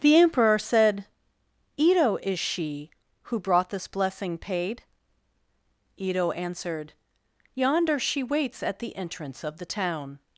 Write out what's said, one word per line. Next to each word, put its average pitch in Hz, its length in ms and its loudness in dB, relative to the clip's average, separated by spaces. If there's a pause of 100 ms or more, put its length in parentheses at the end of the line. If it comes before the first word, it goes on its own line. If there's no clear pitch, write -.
The 302 160 6
emperor 254 420 4
said, 214 460 2 (720)
"Ito, 311 400 4
is 190 220 -4
she, 151 500 -6 (340)
who 233 160 -4
brought 180 300 2
this 190 180 -6
blessing, 190 500 -4
paid?" 185 460 -4 (1120)
Ito 185 340 -2
answered, 170 640 -6 (600)
"Yonder 294 460 2
she - 240 -4
waits 277 400 -2
at 190 160 -4
the - 160 -8
entrance 165 480 -8
of 156 160 -6
the 180 60 -8
town." 156 540 -6 (180)